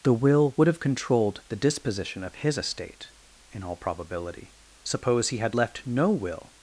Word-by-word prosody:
"The 130 - +6
will 140 +3 +5
would 155 - +7
have 170 0 +3
controlled 120 - +1
the 115 - -5
disposition 115 -8 -2
of 90 - -9
his 150 -1 -1
estate, - - -6 0.4
in - - -11
all 90 -1 -7
probability." 85 0 -8 0.3
"Suppose 120 -2 +1
he 125 - -4
had 115 +1 -2
left 120 +3 -1
no 135 +10 +2
will?" 210 - -3
120 Hz, 170 wpm, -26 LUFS, 100-145 Hz, 0.4 s, would